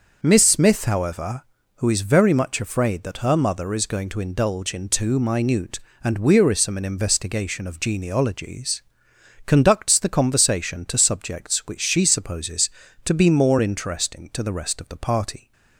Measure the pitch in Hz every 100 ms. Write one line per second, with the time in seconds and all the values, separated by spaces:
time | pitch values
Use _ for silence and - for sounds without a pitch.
0 | _ _ 147 214 - - 185 214 - 101
1 | 87 82 82 127 _ _ _ _ 117 107
2 | 98 151 208 139 - - 104 - 120 90
3 | 95 - 123 160 120 90 90 107 - 101
4 | 95 107 92 92 110 92 95 92 98 -
5 | 110 135 117 117 120 120 85 - - _
6 | 120 107 117 214 170 101 - 98 95 98
7 | 104 - 95 110 95 - 92 82 117 104
8 | 90 104 131 - - 95 131 - _ _
9 | _ _ _ - - 147 139 214 - -
10 | 185 - 127 131 - 95 - 87 85 120
11 | - 95 - 85 - - - 85 - 170
12 | 190 - - 87 78 85 - - - -
13 | - 160 180 151 131 131 104 101 98 85
14 | - - 85 - 107 90 78 - - -
15 | - 117 101 - _ _ _